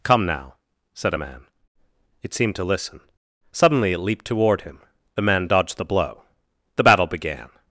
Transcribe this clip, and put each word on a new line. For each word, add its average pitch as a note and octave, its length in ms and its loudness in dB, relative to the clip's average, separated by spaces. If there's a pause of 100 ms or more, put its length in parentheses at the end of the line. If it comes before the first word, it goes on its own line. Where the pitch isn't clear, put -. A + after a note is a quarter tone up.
"Come, A#2 220 4
now!" C#2 300 -6 (380)
said F#2 200 -2
a D#2 40 -4
man. C#2 260 -10 (800)
It - 100 -12
seemed A2+ 240 -2
to F#2+ 60 -6
listen. - 380 -4 (500)
Suddenly C3 420 2
it E2+ 60 -4
leaped G2+ 260 -6
toward A2 380 0
him. - 200 -18 (340)
The G#2 80 -2
man F#2+ 240 2
dodged F#2 300 2
the F#2 80 -8
blow. F2 400 -4 (520)
The C#3 60 0
battle G2 240 6
began. D2+ 420 -8 (220)